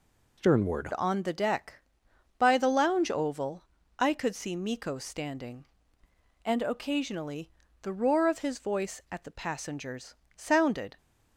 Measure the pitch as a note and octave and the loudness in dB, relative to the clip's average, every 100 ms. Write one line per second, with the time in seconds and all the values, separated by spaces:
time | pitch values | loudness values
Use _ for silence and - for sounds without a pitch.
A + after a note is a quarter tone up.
0 | _ _ _ _ F#3+ C3 F#2+ D#2 C#2+ - | _ _ _ _ 6 6 4 -2 -4 -2
1 | F#3 G3 F#3 E3+ G#3 G3 - - _ _ | 0 0 -2 -2 0 0 -4 -20 _ _
2 | _ _ _ _ B3 C4 C4 C4+ D#4 F#4 | _ _ _ _ 4 6 4 4 4 4
3 | E4+ - D3+ D3 C#3 E3+ _ _ _ - | 2 2 0 -2 -6 -6 _ _ _ 0
4 | C4+ D4+ B3 G3 G3 F3 G3 A3+ - C3 | 0 2 -2 -2 -6 -4 -4 -4 -4 -6
5 | - - D3 C3+ B2 B2+ C#3+ _ _ _ | -8 -6 -6 -6 -10 -12 -18 _ _ _
6 | _ _ _ _ A3 A#3 - A#3+ - C#4+ | _ _ _ _ -2 0 0 -4 -2 -2
7 | C4 F#3 D3+ C#3+ E3 _ _ _ F#3+ F#3+ | -2 -6 -6 -8 -12 _ _ _ -8 0
8 | B3 D4+ E4 D#4+ C#4+ B3 G#3 G3+ F#3+ - | 2 4 2 2 -4 -4 -4 -2 -4 -8
9 | _ F3 - - F3 D3 - D3 C3+ B2+ | _ -12 -10 -8 -6 -6 -8 -8 -8 -10
10 | - - _ - - D#4 D#4+ F#3 G2+ - | -14 -20 _ -20 2 4 4 0 -6 -14
11 | _ _ _ | _ _ _